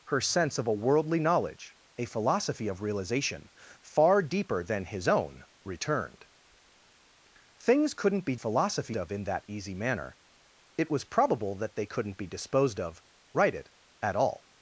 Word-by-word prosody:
Her -, -, +2 dB
sense 170 Hz, -7 st, +2 dB
of 135 Hz, -4 st, -2 dB
a -, -, +3 dB
worldly 150 Hz, +9 st, +3 dB
knowledge, 165 Hz, +1 st, 0 dB, 0.2 s
a 120 Hz, -, -2 dB
philosophy 115 Hz, -, 0 dB
of 95 Hz, -1 st, -5 dB
realization, 105 Hz, +6 st, -2 dB, 0.3 s
far 190 Hz, +7 st, +6 dB
deeper 175 Hz, -, -2 dB
than 100 Hz, +1 st, -3 dB
his 90 Hz, +1 st, -7 dB
own 65 Hz, -1 st, +1 dB, 0.2 s
returned. -, -, -4 dB, 1.3 s
Things 290 Hz, +4 st, +4 dB
couldn't 200 Hz, -2 st, +1 dB
be 135 Hz, -, -1 dB
philosophy 115 Hz, -, 0 dB
of 105 Hz, -, -5 dB
in 100 Hz, 0 st, -5 dB
that 100 Hz, -, -3 dB
easy 105 Hz, -2 st, -8 dB
manner; 115 Hz, +4 st, -3 dB, 0.6 s
it -, -, 0 dB
was -, -, 0 dB
probable 100 Hz, -1 st, +2 dB
that 110 Hz, +1 st, -6 dB
they 105 Hz, -, -2 dB
couldn't 105 Hz, -3 st, -5 dB
be 100 Hz, -, -8 dB
disposed 135 Hz, +6 st, 0 dB
of, 85 Hz, +1 st, -7 dB, 0.3 s
righted, -, -, +2 dB, 0.3 s
at -, -, 0 dB
all. -, -, +1 dB
115 Hz, 150 wpm, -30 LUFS, 100-160 Hz, 1.3 s, far